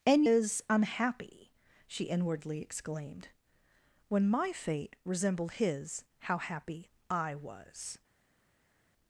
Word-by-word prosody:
And 285 +4 +9
is 230 -3 +5
unhappy!" 220 +3 +1 0.4
she - - -4
inwardly 160 -3 -1
exclaimed." 150 - -8 0.8
When 200 -1 +4
my 350 - +2
fate 155 - -4
resembled 185 0 -1
his, 165 -9 -1 0.2
how 180 -1 0
happy 165 0 -7 0.2
I 165 -4 0
was 145 0 -10
175 Hz, 100 wpm, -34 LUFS, 155-215 Hz, 0.8 s, And